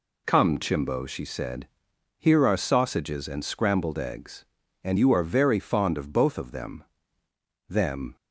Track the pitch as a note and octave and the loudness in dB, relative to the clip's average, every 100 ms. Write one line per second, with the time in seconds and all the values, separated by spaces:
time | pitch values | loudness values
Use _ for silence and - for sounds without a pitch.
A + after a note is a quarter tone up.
0 | _ _ - D#3+ G2 C#2+ - E2+ C2+ B1+ | _ _ 2 4 4 2 0 -2 0 -4
1 | C2+ - D2+ - C2 B1+ - _ _ _ | -6 -8 -8 -6 -6 -6 -12 _ _ _
2 | _ _ D#3+ D#3 B2+ F#2+ - B2+ B2+ F#2 | _ _ 4 4 4 2 2 0 2 -4
3 | C#2+ D2 D2 D2 - - G#2+ G2 E2 D2+ | -4 -6 -6 -6 -6 -2 0 2 0 -4
4 | B1+ A1+ - - _ _ _ _ F#2+ F#2+ | -6 -8 -14 -20 _ _ _ _ -2 2
5 | C3+ F#2+ E2 A#2+ C#3+ G#2+ - A2 G2 D2 | 4 4 2 2 2 0 0 0 0 -2
6 | C#2+ F#2 C#3+ - B1 B1+ A1 - - _ | -2 0 0 0 -8 -10 -10 -12 -18 _
7 | _ _ _ _ _ _ _ G2 E2 C#2 | _ _ _ _ _ _ _ -2 0 -2
8 | B1 - _ | -8 -12 _